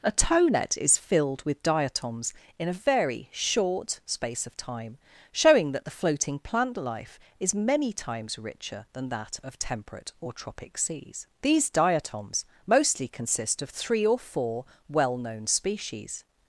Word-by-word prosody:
A - - +2
tow 335 +1 +5
net - - +1
is - - +8
filled 145 -8 0
with 145 -1 -3
diatoms 125 -7 -1 0.3
in 170 0 -3
a 180 +1 -6
very 270 +3 +1
short 190 -5 0
space 115 -1 -3
of 120 - -16
time, 115 -2 -9 0.3
showing 305 - +7
that 140 - -5
the 155 - -10
floating 150 -4 -1
plant 245 - -2
life - - -8 0.2
is 190 +1 +2
many 260 +5 +1
times 115 - -7
richer 110 -1 -10
than 130 0 -7
that 110 -2 -6
of 135 -1 -13
temperate 110 -5 -7
or - - -8
tropic - - -14
seas. - - -4
These 295 +1 +4
diatoms 125 - +1 0.2
mostly 220 - +4
consist 115 +2 -1
of 140 - -7
three 220 - -1
or 235 +3 +4
four 120 - -5 0.2
well 140 -5 +1
known 110 -3 -9
species. 190 - -1
145 Hz, 155 wpm, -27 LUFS, -, 0.3 s, is